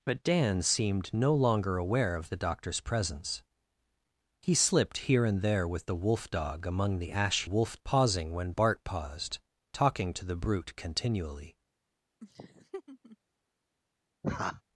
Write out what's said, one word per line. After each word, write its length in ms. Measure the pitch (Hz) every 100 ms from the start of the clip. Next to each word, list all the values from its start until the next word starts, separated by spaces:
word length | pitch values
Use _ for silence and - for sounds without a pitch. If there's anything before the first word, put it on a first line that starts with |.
But 180 | - 127
Dan 380 | - 175 120 92
seemed 520 | - - 107 98 -
no 200 | 110 135
longer 440 | 151 123 107 95 90
aware 380 | 87 123 104
of 140 | 85 82
the 60 |
doctor's 460 | 92 87 80 90 -
presence. 640 | - 117 90 73 - - _ _ _ _ _ _ _ _ _ _
He 120 | -
slipped 440 | 170 - 170 107 -
here 260 | - 127
and 160 | 117 98
there 260 | 104 104 87
with 180 | 87
the 100 | -
wolf 340 | 87 101 113 -
dog 380 | 90 73 76 87
among 320 | 92 101 92
the 120 | 85
ash 340 | 101 101 -
wolf, 340 | - 104 113 -
pausing 500 | - 135 127 90 80
when 200 | 85 90
Bart 300 | 87 110 -
paused, 560 | - 87 71 76 - - _ _ _
talking 400 | - 139 - 92
to 120 | 85 92
the 100 | 87
brute 400 | 107 98 - -
continually. 840 | 82 78 123 107 78 71 76 _ _ _ _ _ _ _ 214 - 185 - _ 381 - 262 233 220 _ _ _ _ _ _ _ _ _ _ - 87 90 - _